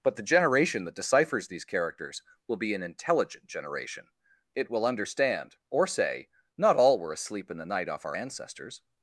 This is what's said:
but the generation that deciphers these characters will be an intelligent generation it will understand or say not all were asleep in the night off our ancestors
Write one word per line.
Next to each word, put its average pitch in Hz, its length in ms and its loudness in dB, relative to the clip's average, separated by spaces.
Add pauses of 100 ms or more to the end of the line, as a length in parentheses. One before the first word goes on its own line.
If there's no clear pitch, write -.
but 127 120 4
the 113 80 -8
generation 139 600 4
that 82 100 -10
deciphers 131 520 2
these 85 180 -12
characters 82 560 -4 (260)
will 113 100 -2
be 107 160 -2
an 95 100 -4
intelligent 110 640 -2
generation 71 640 -10 (480)
it 135 140 -4
will 113 160 0
understand 117 720 -2 (140)
or 160 180 2
say 67 420 -2 (280)
not 202 200 4
all 127 220 8
were 80 140 -6
asleep 98 380 -8
in 82 60 -8
the 82 80 -10
night 90 240 -4
off 76 160 -8
our 78 120 -6
ancestors - 680 -12 (200)